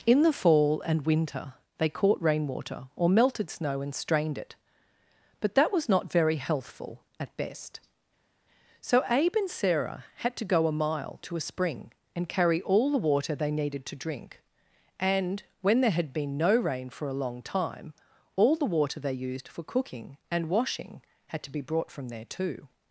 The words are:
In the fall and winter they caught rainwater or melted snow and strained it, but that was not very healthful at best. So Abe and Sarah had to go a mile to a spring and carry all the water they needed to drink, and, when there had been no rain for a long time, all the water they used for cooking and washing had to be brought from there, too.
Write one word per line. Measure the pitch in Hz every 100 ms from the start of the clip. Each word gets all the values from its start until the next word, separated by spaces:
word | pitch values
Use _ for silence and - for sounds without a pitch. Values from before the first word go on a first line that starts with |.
| -
In | 262
the | 320
fall | 285 175 151 147 156
and | - 160
winter | 143 156 160 131 - - _ -
they | 160
caught | - 196 -
rainwater | 160 156 147 127 - - 131
or | - 175
melted | 196 254 254 175
snow | - 151 139
and | 143
strained | - - 151 156
it, | 147 - - _ _ _ _ _ _ _ _
but | 202
that | - 302
was | 370 -
not | 190 -
very | 175 160 156
healthful | 131 143 - - - 117 _ _
at | 143 -
best. | - - - - _ _ _ _ _ _ _ _ _ _
So | - 240 170
Abe | 247 339 427
and | 381
Sarah | - 190 160 127 - - -
had | 247 -
to |
go | 190 170 160
a | 151
mile | 156 156 - -
to | -
a | 170
spring | - - 180 127 - _ _
and | 170 175
carry | - 175 165
all | - 196 277
the | 285
water | 156 143 139
they | 143 151
needed | 151 147 143 -
to |
drink, | 139 165 139 - - _ _ _ _ _ -
and, | 190 196 180 196 - _
when | 185 240
there | 254 170
had | 156
been | 151 143 143
no | 170
rain | 233 185 131 127
for | - 143
a | 135
long | 131 123
time, | - 190 151 - 143 - _ _ _ -
all | 233
the | 320
water | 262 165 143 -
they | 139 131 127
used | 127 -
for | -
cooking | 160 254 262 120 127 139 _
and | 170 165
washing | 190 254 - - - _ _ _
had | 156
to | -
be | 147
brought | 135 160 -
from | - 127
there, | 113
too. | 113 - 185 123 147 _ _